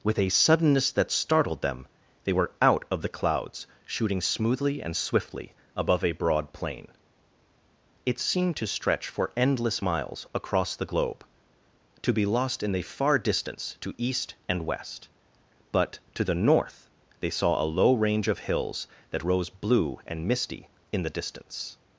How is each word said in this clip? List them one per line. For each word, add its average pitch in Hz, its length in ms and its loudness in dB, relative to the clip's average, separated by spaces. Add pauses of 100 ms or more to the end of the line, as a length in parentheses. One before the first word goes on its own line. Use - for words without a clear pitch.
With 107 140 2
a 95 120 2
suddenness 156 640 4
that - 180 2
startled 113 500 0
them, 65 240 -4 (380)
they 95 100 0
were 90 180 2 (100)
out 127 280 4
of 85 140 -2
the 92 120 -6
clouds, 71 520 -2 (180)
shooting 98 360 -2
smoothly 131 600 -2
and 82 160 -4
swiftly - 560 -2 (220)
above 90 280 2
a 85 100 2
broad 78 400 0
plain. 71 340 -8 (1200)
It 123 140 -2
seemed 180 360 0
to 107 120 -4
stretch - 420 -2
for - 280 -2
endless 120 460 0
miles 85 520 -2
across - 440 -2
the 117 80 -4
globe, 76 400 -2 (760)
to 120 100 2
be 104 120 2
lost 120 380 0
in 104 80 0
the 92 120 0
far 139 360 0
distance - 640 -4
to - 160 -6
east 123 380 -4 (120)
and 87 200 0
west; - 420 -8 (600)
but - 280 2 (140)
to - 100 -2
the 90 120 2
north 107 560 2 (300)
they 85 100 0
saw 87 280 2
a 80 140 0
low 104 220 6
range 107 320 2
of 101 140 -2
hills 69 460 -4 (220)
that 80 160 -4
rose 90 260 2
blue 98 560 0
and 80 220 -6
misty - 400 -4 (240)
in 92 120 -2
the 78 120 -4
distance. - 640 -10 (220)